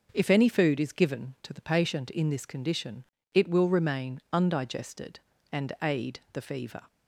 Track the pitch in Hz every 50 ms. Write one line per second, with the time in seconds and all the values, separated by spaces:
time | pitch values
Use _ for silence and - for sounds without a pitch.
0 | _ _ - - 185 - 190 214 240 233 - - 185 156 143 143 151 139 - -
1 | 185 143 135 117 127 131 131 _ - - 147 - _ - 160 170 170 - - 151
2 | 127 - - 170 156 151 143 131 - - - 139 127 156 165 - - 131 104 123
3 | - _ _ _ _ _ _ 190 196 - 175 180 180 180 185 180 165 156 139 135
4 | 131 131 127 143 _ _ - 170 180 180 170 143 131 120 - - - - - -
5 | - - - - _ _ _ _ _ _ - 147 139 131 - _ 160 156 143 127
6 | 113 127 120 - _ _ - 139 - - 139 131 123 110 - - - _ _ _
7 | _